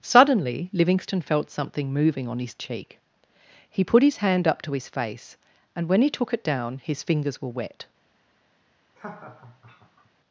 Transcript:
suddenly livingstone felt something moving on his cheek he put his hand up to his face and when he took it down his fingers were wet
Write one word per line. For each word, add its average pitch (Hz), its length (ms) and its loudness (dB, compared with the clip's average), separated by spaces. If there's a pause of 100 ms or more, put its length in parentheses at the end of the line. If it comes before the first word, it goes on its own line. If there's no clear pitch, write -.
suddenly 185 680 4
livingstone 185 480 2
felt 151 300 -2
something 139 420 -4
moving 143 340 0
on 120 120 -6
his 123 160 -8
cheek - 440 -10 (680)
he - 140 -2
put 233 180 6
his 285 180 2
hand 185 280 2
up - 140 0
to 151 100 -8
his 139 160 -6
face 120 500 -8 (380)
and 170 140 -4
when 190 120 4
he 285 80 4
took - 240 -4
it 226 100 -6
down 127 340 -4
his - 260 -6
fingers 147 380 -2
were 135 80 -8
wet 117 380 -8 (2500)